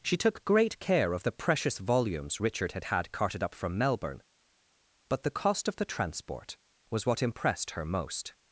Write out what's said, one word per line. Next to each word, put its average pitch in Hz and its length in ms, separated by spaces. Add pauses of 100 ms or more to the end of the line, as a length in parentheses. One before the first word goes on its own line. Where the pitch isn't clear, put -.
She - 140
took - 280
great 214 340
care 120 340
of 90 100
the 147 80
precious - 460
volumes 98 640
Richard 92 320
had 95 140
had 90 260
carted 98 320
up 90 100
from 90 240
Melbourne; 101 440 (880)
but - 140
the 151 80
cost - 360
of 202 100
the - 80
transport - 720 (340)
was 110 140
what 120 180
impressed - 480
her 80 140
most. 82 480 (180)